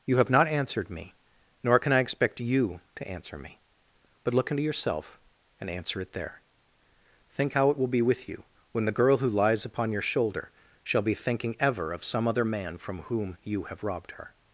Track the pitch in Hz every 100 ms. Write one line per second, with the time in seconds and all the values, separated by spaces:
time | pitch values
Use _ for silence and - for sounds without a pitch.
0 | - 123 127 131 156 151 135 - 90 82
1 | 90 _ _ _ _ _ 120 123 143 131
2 | 123 - 120 - 120 131 110 87 _ -
3 | - 90 - 73 67 - _ _ _ _
4 | _ _ - 120 127 143 151 147 - 78
5 | - - _ _ _ _ 95 90 85 98
6 | 92 - 80 - _ _ _ _ _ _
7 | _ _ _ - 139 139 139 143 127 123
8 | 117 120 - - - _ _ 117 107 107
9 | 127 135 131 101 107 110 110 - 113 104
10 | - 139 113 90 - _ _ _ - 117
11 | 104 104 - 117 117 113 139 110 80 85
12 | - 117 117 113 113 107 90 85 - 92
13 | - 117 98 87 - 101 85 92 104 87
14 | - - - _ _